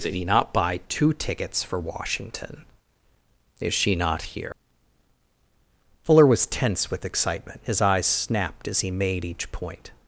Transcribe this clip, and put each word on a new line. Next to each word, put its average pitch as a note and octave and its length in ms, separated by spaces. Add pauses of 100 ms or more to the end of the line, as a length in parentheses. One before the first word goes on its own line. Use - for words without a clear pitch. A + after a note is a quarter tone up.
Did E2 140
he F#2 100
not G2+ 260
buy F2+ 280 (100)
two D3+ 240
tickets - 480
for - 180
Washington? - 840 (960)
Is F2 120
she - 220
not E2+ 400
here?" - 180 (1600)
Fuller D#3 180
was B2+ 220
tense - 420
with - 160
excitement; - 600
his A2 160
eyes F#2+ 260
snapped - 640
as G#2 100
he F#2+ 120
made F#2 340
each - 260
point. - 400 (160)